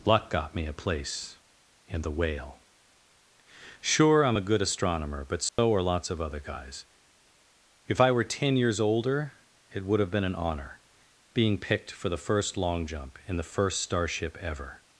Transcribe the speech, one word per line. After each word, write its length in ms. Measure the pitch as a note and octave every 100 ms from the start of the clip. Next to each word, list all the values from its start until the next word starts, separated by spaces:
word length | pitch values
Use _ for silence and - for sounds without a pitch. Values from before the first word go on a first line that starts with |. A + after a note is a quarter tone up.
Luck 280 | G2+ A2 -
got 240 | E2 D#2
me 100 | F2
a 80 | D#2
place 640 | D2 G2+ D#2 C#2 - - - _ _ _ _ -
in 140 | E2+
the 80 | D#2+
Whale. 480 | D2+ E2 D2 C#2 - _ _ _ _ _ _ _ _ _ - - -
Sure 460 | - - D#3 D3+
I'm 120 | C#3
a 120 | G#2+ F#2+
good 140 | G#2+
astronomer 640 | F#2+ - F#2+ E2 D2+ C#2+ C#2
but 160 | E2
so 320 | - - A#2
are 80 | G#2
lots 260 | F2+ F2 -
of 120 | D#2+
other 180 | D#2+ D2+
guys. 460 | - C#2 C2+ - - _ _ _ _ _ _ _ _ _
If 140 | - G#2+
I 140 | B2+
were 100 | B2
ten 320 | A2 - C#3+
years 240 | C3 A#2+ G#2+
older, 540 | G#2+ A2+ B2 C#3 D3 - _ _ _
it 120 | G2+
would 140 | F#2+ G#2
have 120 | F#2+
been 120 | G#2
an 140 | F#2+ F2
honor, 420 | E2+ D2 C#2+ - _ _ _ _ _
being 260 | - A2 G2
picked 360 | - G#2 -
for 180 | - F#2+
the 80 | E2+
first 400 | - G#2 G2+ -
long 280 | F2+ E2+ D#2+
jump 320 | D#2 C2+ - -
in 120 | F2
the 120 | E2
first 300 | - G2 -
starship 560 | - F2+ E2+ - D#2+ -
ever. 440 | F2 C#2+ C2 - _